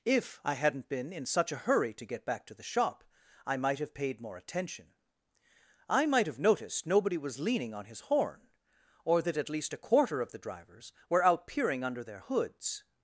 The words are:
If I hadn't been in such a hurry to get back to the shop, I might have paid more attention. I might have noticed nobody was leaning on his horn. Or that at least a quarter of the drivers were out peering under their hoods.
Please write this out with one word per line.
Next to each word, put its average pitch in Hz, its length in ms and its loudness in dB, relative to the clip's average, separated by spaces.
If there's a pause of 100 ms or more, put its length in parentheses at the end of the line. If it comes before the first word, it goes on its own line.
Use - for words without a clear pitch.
If 247 380 0
I 147 120 0
hadn't 135 340 0
been 135 240 -4
in 147 140 -8
such - 240 0
a 131 100 -6
hurry 165 320 2
to 110 140 -14
get 113 180 -8
back 117 220 -4
to - 80 -14
the - 80 -20
shop, - 400 -2 (420)
I 135 100 0
might 135 220 0
have 143 160 -6
paid 135 260 -4
more 113 160 -10
attention. 107 580 -8 (960)
I 269 200 2
might 262 180 4
have 127 140 -6
noticed 156 480 2
nobody 185 300 2
was 139 220 -6
leaning 151 340 -2
on 104 120 -8
his 113 160 -16
horn. 247 460 0 (560)
Or 170 200 4
that 160 140 0
at 147 120 -4
least 151 240 -4
a - 100 -12
quarter 233 380 4
of 113 100 -4
the 113 60 -12
drivers 95 560 -14 (160)
were 175 140 4
out 175 240 6
peering 151 360 0
under 123 200 -4
their 104 160 -12
hoods. - 680 -4 (200)